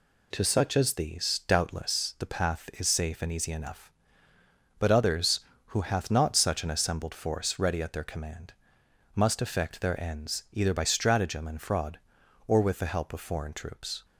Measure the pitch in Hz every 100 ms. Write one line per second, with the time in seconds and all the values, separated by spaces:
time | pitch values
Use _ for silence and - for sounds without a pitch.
0 | _ _ _ - 98 - 143 139 131 -
1 | 78 82 - - - 87 85 90 - -
2 | - - - - 87 82 - - 90 -
3 | 85 78 85 82 - 80 76 - - _
4 | _ _ _ _ _ _ _ _ 104 110
5 | 110 80 85 - - _ _ 107 90 95
6 | - 113 151 - - 80 82 78 - 82
7 | 78 - 80 78 - - 92 85 80 78
8 | 76 85 78 78 82 _ _ _ _ _
9 | _ - 110 - 117 - 80 - 92 87
10 | 85 78 76 - - - 98 82 82 -
11 | 117 113 90 76 80 78 - 98 76 82
12 | _ _ _ _ - 110 101 92 85 90
13 | 78 - - 82 76 - - - - -
14 | _